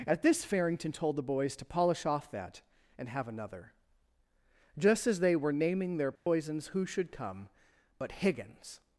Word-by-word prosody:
At - - +2
this 330 +2 +5
Farrington 170 - 0
told 150 -1 -1
the 150 - -2
boys 135 0 -1
to - - -12
polish 175 -1 +2
off 145 -1 -1
that 95 -4 -9 0.4
and 125 -1 -9
have 135 -1 -4
another. 105 -6 -11 1.0
Just 210 +6 +5
as 215 -7 +3
they 180 -2 +5
were 150 -1 +1
naming 175 +3 +1
their 135 -2 0
poisons 155 -3 -1
who 190 0 -1
should 180 -1 -3
come 95 +1 -10 0.5
but - - -7
Higgins! - - -3
155 Hz, 165 wpm, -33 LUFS, 140-180 Hz, 1.0 s, this